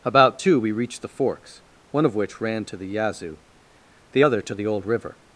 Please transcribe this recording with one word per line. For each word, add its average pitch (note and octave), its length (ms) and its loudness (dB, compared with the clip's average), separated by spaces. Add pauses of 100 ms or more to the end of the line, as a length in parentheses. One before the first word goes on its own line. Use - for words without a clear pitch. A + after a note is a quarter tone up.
About B2+ 360 2
two E3 240 2
we A2 100 -2
reached A#2 300 -6
the - 120 -12
forks, - 480 -4 (300)
one D3+ 140 2
of A#2 100 2
which G2+ 240 -2
ran A2 260 -2
to G2+ 120 -12
the F#2+ 100 -10
Yazoo, G2 520 -4 (720)
the C3 100 6
other B2 220 4
to - 100 -8
the G#2 140 -2
Old G#2 180 -2
River. G#2 320 -2 (180)